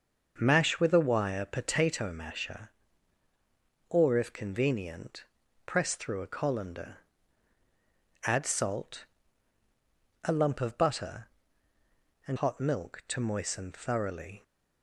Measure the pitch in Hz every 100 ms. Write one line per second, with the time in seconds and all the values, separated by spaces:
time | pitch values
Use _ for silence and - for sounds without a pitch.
0 | _ _ _ - 117 156 156 - 165 170
1 | 143 117 98 95 101 - - - 160 -
2 | 101 82 78 - - 92 104 _ _ _
3 | _ _ _ _ _ _ _ _ _ 175
4 | 156 120 113 - 104 95 139 117 90 85
5 | - - - _ _ _ - 180 160 -
6 | - 98 92 - 147 120 92 85 90 -
7 | _ _ _ _ _ _ _ _ _ _
8 | _ _ - 123 147 - 107 107 - -
9 | - _ _ _ _ _ _ _ _ _
10 | _ _ - 156 151 135 120 - 156 -
11 | - - - _ _ _ _ _ _ _
12 | _ _ - 131 135 - 139 117 85 -
13 | - - 113 104 98 - 92 - - 117
14 | 101 85 82 101 _ _ _ _